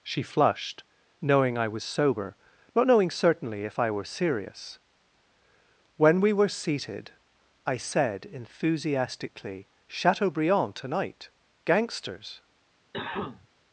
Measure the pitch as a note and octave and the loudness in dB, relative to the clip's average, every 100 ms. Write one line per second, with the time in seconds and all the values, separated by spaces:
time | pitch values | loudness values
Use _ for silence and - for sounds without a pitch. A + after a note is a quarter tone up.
0 | - - B2+ - C3+ - - - _ _ | -6 -6 -2 4 4 4 -8 -14 _ _
1 | _ _ D3 C#3 C3 A#2+ A2+ A2 - - | _ _ 2 4 4 0 -2 -4 -6 0
2 | D3 A2 G2 - _ _ _ A3+ B3+ A#3 | 0 0 -6 -10 _ _ _ 0 6 4
3 | F3+ - F3 D#3+ B2 G#2 G#2 - A#2 G#2 | 4 2 2 2 -4 -6 -6 0 0 0
4 | F#2+ - F3 A#2 F#2+ - - - _ _ | -6 -4 -2 -2 -6 -14 -18 -20 _ _
5 | _ _ _ _ _ _ _ _ _ - | _ _ _ _ _ _ _ _ _ 4
6 | D3+ F3+ G#3 G3+ G#3 - - C#3+ - G#2 | 6 6 2 2 0 0 -4 -4 -6 -12
7 | A2 _ _ _ _ _ - B2+ - E3+ | -12 _ _ _ _ _ -6 -6 -2 0
8 | B2+ G2 G3+ C#3+ A2+ - D#3+ D#3+ D3+ C3+ | 0 -2 -10 -14 -14 -4 -2 0 -2 -2
9 | B2 - - - G#2+ F#2+ - _ _ - | -2 -4 -12 -10 -12 -12 -14 _ _ 2
10 | E3+ F#3+ G3 D3+ D#3 G3 A2+ - B2 E3+ | 2 4 -2 0 2 2 0 -4 -6 -6
11 | C3 - - _ _ _ - F3+ A#3 - | -6 -10 -20 _ _ _ 0 2 0 -8
12 | - F2+ - - _ _ _ _ _ - | -12 -12 -16 -20 _ _ _ _ _ -12
13 | - - C3+ - _ _ _ | -8 -8 -8 -12 _ _ _